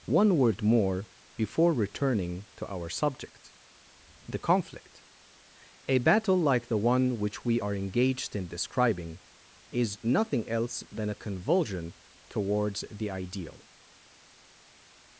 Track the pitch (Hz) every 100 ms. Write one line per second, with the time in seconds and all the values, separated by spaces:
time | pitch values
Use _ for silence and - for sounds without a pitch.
0 | - 147 214 170 120 95 104 117 98 92
1 | 107 - - - 107 - 170 139 101 -
2 | 139 113 87 87 104 - - 92 85 -
3 | 147 131 - - - - - - - -
4 | - - - - - 185 - - - -
5 | - - - - - - - - - 131
6 | 131 208 214 185 151 127 - 110 113 127
7 | 127 117 104 - 120 117 104 101 98 110
8 | 131 127 - 104 90 85 - - 123 90
9 | 82 80 - - - - - 123 113 101
10 | 113 156 220 127 104 113 123 - - 110
11 | 107 104 110 95 98 185 123 92 82 -
12 | - - - 110 98 104 104 101 - 104
13 | 104 95 92 95 80 71 - - - -
14 | - - - - - - - - - -
15 | -